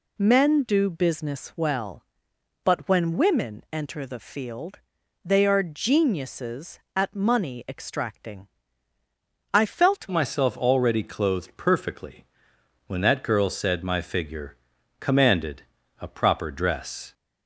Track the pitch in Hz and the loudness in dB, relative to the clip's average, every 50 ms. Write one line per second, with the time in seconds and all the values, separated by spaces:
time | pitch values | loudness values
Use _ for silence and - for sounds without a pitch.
0 | _ _ _ - 202 208 240 262 277 294 302 302 254 - 208 196 196 196 165 - | _ _ _ 0 4 4 6 6 6 4 4 2 2 2 2 2 2 0 0 2
1 | 180 170 160 - 156 147 143 - - - _ - 165 151 139 123 110 98 78 - | 2 2 2 0 -4 -6 -6 -6 -10 -14 _ -2 -2 0 0 -2 -4 -6 -10 -12
2 | _ _ _ _ _ _ _ _ _ _ _ _ _ 190 180 - - - 185 180 | _ _ _ _ _ _ _ _ _ _ _ _ _ 2 2 2 2 0 2 2
3 | 170 165 165 185 311 415 359 233 139 113 104 - _ _ - 156 151 - - 156 | 2 0 0 2 2 2 2 2 0 -4 -8 -12 _ _ -6 -6 -6 -6 -8 -10
4 | 139 131 131 113 - - - 143 131 120 113 117 147 185 - _ _ _ _ _ | -8 -8 -10 -12 -12 -10 -10 -8 -8 -6 -8 -8 -10 -12 -14 _ _ _ _ _
5 | _ _ _ _ _ 175 196 196 202 202 202 196 190 165 147 - - 220 277 320 | _ _ _ _ _ 0 2 4 4 4 2 2 0 -2 -8 -6 0 2 4 4
6 | 330 277 196 147 131 127 - - 131 117 117 131 170 - - - _ _ _ 190 | 4 2 2 0 -4 -8 -8 -8 -8 -6 -6 -8 -10 -14 -18 -20 _ _ _ -2
7 | 196 - _ 202 196 220 247 233 185 139 123 123 - - 175 - - - - 151 | -2 -2 _ -2 0 2 2 2 0 -4 -8 -10 -10 -12 -12 -12 -12 -8 -6 -4
8 | 127 110 - _ - 113 104 95 98 _ _ _ _ _ _ _ _ _ _ _ | -4 -4 -6 _ -12 -12 -12 -12 -16 _ _ _ _ _ _ _ _ _ _ _
9 | _ _ _ _ _ _ _ _ _ _ - 208 220 - - - 349 381 403 _ | _ _ _ _ _ _ _ _ _ _ 0 0 0 0 2 2 2 2 2 _
10 | - - 185 170 143 - - - 135 123 107 - 123 123 135 131 127 120 110 110 | -6 -4 0 0 0 0 0 0 0 0 0 0 2 2 4 4 4 2 2 2
11 | 101 - - - 104 98 95 90 87 - _ - - 180 185 - - - - - | -2 -4 -4 0 0 2 0 0 -4 -10 _ -4 0 0 0 2 0 -8 -8 -8
12 | - 71 - - _ _ _ _ _ _ _ _ _ _ _ _ _ _ 98 90 | -14 -16 -16 -20 _ _ _ _ _ _ _ _ _ _ _ _ _ _ -4 0
13 | 95 110 139 135 - - 110 104 101 92 - - - 98 90 87 90 92 90 90 | 2 2 2 0 0 0 2 2 2 0 -2 -2 -2 -2 -2 -2 -2 -2 -2 -4
14 | 85 - - 92 82 73 78 76 71 71 - _ _ _ _ _ _ _ _ _ | -4 -4 -6 -6 -6 -4 -8 -10 -10 -12 -16 _ _ _ _ _ _ _ _ _
15 | - - 131 139 139 123 98 85 78 76 71 - - _ _ _ _ _ _ _ | -2 0 4 4 6 4 4 2 0 -6 -10 -12 -20 _ _ _ _ _ _ _
16 | 87 - _ - - 104 85 - 85 78 69 69 87 90 80 65 - - - - | -14 -14 _ 0 2 2 2 0 -4 -10 -4 -2 -2 -2 -2 -2 -8 -14 -14 -14
17 | - - _ _ _ _ _ _ _ | -16 -18 _ _ _ _ _ _ _